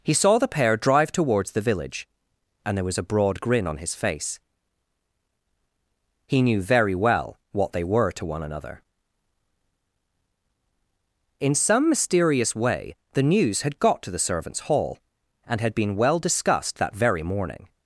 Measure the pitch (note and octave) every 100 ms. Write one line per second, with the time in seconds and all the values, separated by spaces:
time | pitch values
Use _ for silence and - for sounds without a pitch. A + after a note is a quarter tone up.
0 | - D3+ G3 A3+ C4 D#3 A#2 A2 C3+ C#3
1 | D#3 - D3+ G#2 F#2 A2 G#2+ F#2 C2+ -
2 | - _ _ _ _ _ G#2 G2 F#2 F#2
3 | F2+ G#2 G2+ F2+ A#2 A#2+ F2+ D2+ F2 -
4 | G#2+ D2+ - - _ _ _ _ _ _
5 | _ _ _ _ _ _ _ _ _ _
6 | _ _ _ C3+ B2+ G#2+ F2+ B2 G#2 F2+
7 | A#2 G2 A#1 - _ G#2 F#2+ F2+ F2 A2
8 | G2 - F2 D#2 D2+ D2+ - - _ _
9 | _ _ _ _ _ _ _ _ _ _
10 | _ _ _ _ _ _ _ _ _ _
11 | _ _ _ _ C#3 - - A3 D#4+ C#4+
12 | - F3+ E3+ C#3 A2 A2 A#2+ E2 G1+ -
13 | _ - C3+ G#3 C3+ G2 D3 - A3+ -
14 | - F2 - F2 D#2 - - C#3+ D#2 -
15 | _ _ _ _ - A#2 A2+ A2+ G#2 G2+
16 | B2 E3+ E3+ - - F#2+ - - E2 G2
17 | A#2 F2+ E2+ G2 F2 - - _